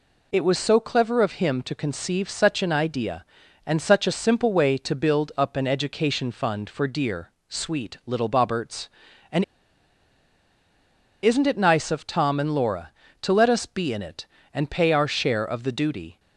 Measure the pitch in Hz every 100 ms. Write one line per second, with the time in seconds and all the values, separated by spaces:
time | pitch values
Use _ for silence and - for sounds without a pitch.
0 | _ _ _ 196 165 175 - 220 - 240
1 | 220 240 196 - 170 127 - 147 151 139
2 | - 185 196 - 208 - 185 147 160 139
3 | 104 82 _ _ _ _ - 160 - 202
4 | 190 - 226 233 240 185 139 135 - 143
5 | 156 147 151 - 139 139 131 135 143 -
6 | 151 - 127 - 123 104 104 - 143 147
7 | 127 87 82 _ _ - - 160 110 -
8 | - 117 113 127 120 117 - - - _
9 | - - _ 165 202 _ _ _ _ _
10 | _ _ _ _ _ _ _ _ _ _
11 | _ _ 208 240 277 208 185 160 - 156
12 | - 180 143 143 151 147 120 90 85 _
13 | _ _ - 196 233 240 - - 165 107
14 | 85 - - _ _ 143 147 - 165 151
15 | 147 - 147 110 110 120 127 120 151 107
16 | 82 - _